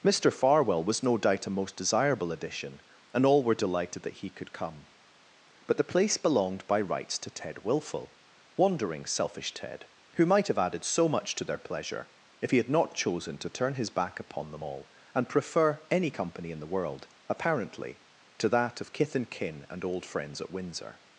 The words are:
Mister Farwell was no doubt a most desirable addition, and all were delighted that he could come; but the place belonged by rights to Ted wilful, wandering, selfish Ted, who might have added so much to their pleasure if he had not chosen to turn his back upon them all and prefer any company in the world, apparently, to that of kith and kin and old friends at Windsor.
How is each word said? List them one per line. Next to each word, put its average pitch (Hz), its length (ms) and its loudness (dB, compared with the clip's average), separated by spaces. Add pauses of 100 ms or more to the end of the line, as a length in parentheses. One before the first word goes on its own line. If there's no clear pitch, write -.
Mister 190 280 4
Farwell 131 520 4
was 104 200 0
no 123 140 4
doubt 98 280 4
a 101 60 -2
most 95 240 -2
desirable 110 560 2
addition, 71 500 -8 (320)
and 123 100 4
all 139 200 8
were 117 100 4
delighted 90 480 0
that - 200 -8
he 95 100 -8
could - 220 -12
come; 80 340 -10 (800)
but - 100 2
the - 140 -2
place 196 260 2
belonged 95 480 0
by 104 160 2
rights 82 380 -4
to - 100 -10
Ted - 340 -12
wilful, 104 540 -2 (380)
wandering, 113 500 2
selfish - 480 -4
Ted, - 320 -10 (300)
who 170 100 6
might 196 220 4
have 101 100 2
added 87 260 0
so - 240 2
much - 280 0
to - 80 -6
their 78 160 -4
pleasure - 500 -8 (320)
if 120 100 -2
he 135 60 4
had 117 140 2
not 151 240 2
chosen 85 420 -2
to 87 140 -8
turn 131 240 -2
his 123 160 -4
back 92 280 -2
upon - 340 -10
them 78 120 -10
all 69 260 -8 (280)
and 127 120 0
prefer 151 600 2
any 170 220 2
company 87 420 -6
in 80 80 -8
the 78 140 -6
world, 78 340 -2 (220)
apparently, 113 720 -4 (360)
to 113 120 2
that 120 320 2
of - 100 -10
kith - 240 0
and 123 160 -2
kin 78 380 -6
and 90 160 -6
old 90 200 -2
friends 73 360 -6
at - 100 -8
Windsor. 85 480 -8 (200)